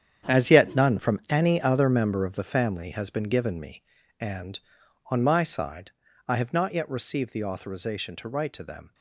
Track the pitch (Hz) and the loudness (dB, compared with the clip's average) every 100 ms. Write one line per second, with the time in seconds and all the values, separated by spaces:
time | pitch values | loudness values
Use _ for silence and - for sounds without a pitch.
0 | _ _ - 131 127 156 - 131 135 - | _ _ 2 4 8 8 8 2 2 2
1 | - 104 - 147 170 170 131 131 135 123 | 0 -2 0 2 2 2 2 4 4 4
2 | 107 98 95 95 95 131 120 90 87 104 | 2 0 -2 -4 -2 0 0 -4 -8 -8
3 | 101 - 107 123 117 85 67 - _ _ | -6 -6 0 0 0 -6 -10 -16 _ _
4 | _ _ 107 95 92 98 _ _ _ _ | _ _ -8 -8 -10 -14 _ _ _ _
5 | - 123 127 170 160 - 73 80 95 _ | -4 0 2 2 0 -2 -4 -8 -16 _
6 | _ _ - 120 120 170 185 170 156 127 | _ _ -4 -2 0 -2 -2 -4 -4 -4
7 | - 143 120 113 104 95 101 95 117 104 | -2 -2 -4 -4 -6 -6 -8 -8 -6 -6
8 | - 87 113 135 151 - 78 78 80 _ | -8 -10 -8 -6 -8 -10 -14 -14 -18 _